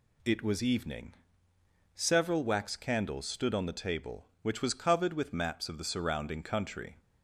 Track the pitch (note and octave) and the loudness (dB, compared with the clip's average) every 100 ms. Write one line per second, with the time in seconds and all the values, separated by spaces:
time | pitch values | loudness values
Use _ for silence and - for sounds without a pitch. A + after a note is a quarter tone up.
0 | _ _ - A2 A2 G2 A#2+ A#2+ D#2 B1+ | _ _ 0 2 2 2 2 2 0 -8
1 | - - _ _ _ _ _ _ _ - | -10 -18 _ _ _ _ _ _ _ -4
2 | - E3+ E3 E3+ A2+ G#2 G#2 - - A#2 | 4 4 6 2 4 2 0 -8 0 0
3 | F2+ C#2 C#2+ - B2 G#2 F2 E2 F#2+ D#2+ | 2 -2 -6 -2 0 2 -2 -4 -2 -2
4 | C2+ G#1+ - _ A2 - B2+ - E3+ E3+ | -4 -12 -16 _ -4 0 0 0 2 4
5 | F3 D#3 C#3 E2+ E2 D#2 - D#2 E2+ F#2 | 2 0 -2 0 -2 -2 -8 -6 -6 -2
6 | E2+ D2+ D2+ D#2+ - A2 F#2+ - A1 - | 0 0 -2 -6 -2 -2 -2 -6 -12 -16
7 | _ _ | _ _